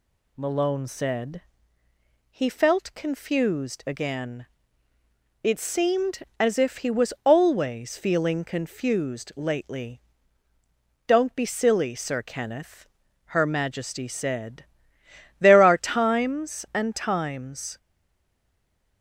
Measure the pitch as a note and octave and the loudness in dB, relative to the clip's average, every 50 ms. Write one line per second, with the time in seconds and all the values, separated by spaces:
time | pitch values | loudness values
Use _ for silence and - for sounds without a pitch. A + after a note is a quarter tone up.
0 | _ _ _ _ _ _ _ - C#3 C#3+ C#3+ C#3 C#3+ C#3+ C#3+ C#3 C3+ B2 - - | _ _ _ _ _ _ _ -8 -6 -4 -2 0 0 0 -2 -4 -6 -10 -6 -6
1 | C#3+ C3+ B2+ A#2+ A#2+ C#3 D#3+ F3 _ _ _ _ _ _ _ _ _ _ _ _ | -4 -4 -4 -4 -6 -10 -12 -16 _ _ _ _ _ _ _ _ _ _ _ _
2 | _ _ _ _ _ _ _ _ C4 B3+ - - D#4+ D4+ F4 F#4+ _ - _ - | _ _ _ _ _ _ _ _ -4 -4 0 2 2 4 4 2 _ -8 _ -8
3 | - D4+ C#4 - - - C#4+ C#4 B3+ A3 E3+ C#3+ C3+ B2+ - - - - C#3+ - | -6 -6 -6 -6 -4 -2 0 0 2 2 0 -2 -4 -6 -10 -10 -8 -10 -6 -4
4 | D3+ C#3+ C3+ C3 B2+ A#2+ A#2+ A#2+ A#2+ _ _ _ _ _ _ _ _ _ _ _ | -4 -4 -4 -6 -6 -8 -10 -14 -16 _ _ _ _ _ _ _ _ _ _ _
5 | _ _ _ _ _ _ _ _ - A3+ A3 - - - - F4 F4 F4 F#4 F#4+ | _ _ _ _ _ _ _ _ -2 -2 -2 -2 -4 -6 -2 0 0 0 0 0
6 | F#4+ G4 F4+ - - _ _ _ A3+ A3+ G#3+ - C4 C4 - - - B3 A3+ A#3 | -2 -4 -6 -8 -16 _ _ _ 0 0 2 2 0 0 -2 -6 -4 -2 0 0
7 | B3 - - _ _ C4+ D4+ E4+ F4+ F4 C#4+ G3 D3 B2+ A#2+ A2+ A#2+ - - - | 0 -2 -2 _ _ 6 6 8 6 4 2 0 -2 -4 -4 -10 -12 -14 -14 -4
8 | - G3+ F3 E3+ D#3+ E3 E3 E3 E3 - - E3+ E3 - - - - B3+ A#3 F#3+ | -2 0 0 2 2 0 -2 -2 -4 -4 -4 -6 -6 -6 -8 -4 -2 0 0 0
9 | D#3 C3+ B2 A#2 - - - C3+ D3+ D#3+ D3+ C#3 - - C3 C3+ B2 A#2 B2 - | 0 -4 -6 -8 -12 -14 -12 -6 -4 -4 -4 -4 -6 -8 -10 -8 -8 -10 -12 -18
10 | _ _ _ _ _ _ _ _ _ _ _ _ _ _ _ _ _ _ _ _ | _ _ _ _ _ _ _ _ _ _ _ _ _ _ _ _ _ _ _ _
11 | _ - A3+ A#3 B3+ B3+ _ - B3 - - - - A#3+ A3 F#3+ D3+ B2 A#2+ - | _ 4 4 4 4 2 _ -6 -6 -6 -4 0 2 2 4 2 0 -4 -6 -10
12 | - - D3 B2 - - - C3+ A#2+ A2 A2+ C3 D#3+ - - - - _ _ _ | -6 -6 -6 -6 -6 -8 -8 -8 -8 -6 -8 -10 -12 -14 -20 -20 -20 _ _ _
13 | _ _ _ _ _ _ - E3 D#3 D3+ D3+ D3 C#3+ C#3 - C#3 B2 - - - | _ _ _ _ _ _ 0 0 0 0 0 -2 -4 -4 -6 -8 -10 -10 -10 -10
14 | B2+ A#2+ - - - C3+ C3 A#2 A2 A#2 B2 - - _ _ _ _ _ _ _ | -10 -10 -8 -6 -4 -4 -4 -4 -8 -12 -16 -18 -20 _ _ _ _ _ _ _
15 | _ - - - - _ _ _ F#3 G3 G3 G3+ G3 F3+ F3 F3 - - - A#3 | _ -20 -20 -20 -20 _ _ _ 8 10 12 12 10 8 6 4 0 -4 0 0
16 | A3+ A3+ A3+ A#3 B3 B3+ C#4 D4+ D#4 D4+ - - - _ - G#3 G#3+ A3+ G#3+ - | 2 2 2 2 0 -2 -4 -6 -8 -10 -12 -14 -14 _ -4 -4 -2 -2 -4 -6
17 | - A3 G3 F3 D#3+ C#3+ C#3 C3 B2+ C3 C3+ - - - - _ _ _ _ _ | -2 -2 -2 -2 -2 -4 -6 -10 -12 -12 -14 -12 -12 -14 -14 _ _ _ _ _
18 | _ _ _ _ _ _ _ _ _ _ _ _ _ _ _ _ _ _ _ _ | _ _ _ _ _ _ _ _ _ _ _ _ _ _ _ _ _ _ _ _